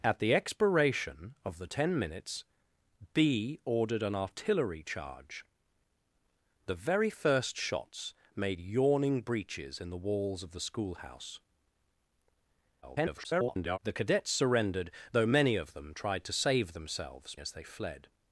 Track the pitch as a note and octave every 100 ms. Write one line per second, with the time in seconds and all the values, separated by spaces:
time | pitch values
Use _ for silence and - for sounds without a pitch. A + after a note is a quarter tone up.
0 | A2+ G#2 G#2+ D#3 - - G#3 E3+ D3 A#2
1 | - C#2+ F#2+ C3+ G2+ E2+ F2+ - D#3+ E3+
2 | E2+ E2 - - - _ _ _ _ _
3 | - - D#3 A#2 A2+ D#3 - A#2 A2 A2+
4 | G#2 G2+ F#2+ - - G3+ A#2 D#2 D#2 -
5 | C#2+ C2 C2+ - - _ _ _ _ _
6 | _ _ _ _ _ _ - F2+ A2+ G3
7 | A3 - D#3 C3 - - - F2+ - -
8 | - - _ - G2 F2+ F2+ A2+ C3+ C#3+
9 | C#3 C3+ A#2 A#2 - - C#2 - F2 F2+
10 | G2 G#2 G2 F#2 F2+ F2 - - G2+ E2+
11 | C2+ B1+ - - _ _ _ _ _ _
12 | _ _ _ _ _ _ _ _ B2+ C3
13 | E3 - - E3+ G3 - F2+ F#2 - -
14 | G#2+ G3 - - C3 A#2+ G#2 F2+ F2 -
15 | - A#2+ A2+ C#3+ C#3 G#2 D#2 - D2 D2+
16 | G#2 F#2+ - - C#3 C3+ F#2 E2+ D#2 -
17 | C#2+ C2+ - - D2 - - - G2 C#2
18 | - _ _